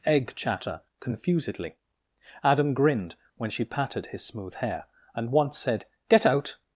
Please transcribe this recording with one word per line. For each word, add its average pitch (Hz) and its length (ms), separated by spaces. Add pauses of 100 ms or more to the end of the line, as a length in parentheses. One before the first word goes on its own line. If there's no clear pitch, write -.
Egg 147 300
chatter - 460 (180)
confusedly. 123 760 (680)
Adam 143 300
grinned 127 420 (220)
when 113 120
she 113 160
patted - 420
his - 180
smooth 95 300
hair 87 300 (300)
and 117 160
once 143 260
said 113 280 (240)
"Get 220 160
out!" 143 320 (180)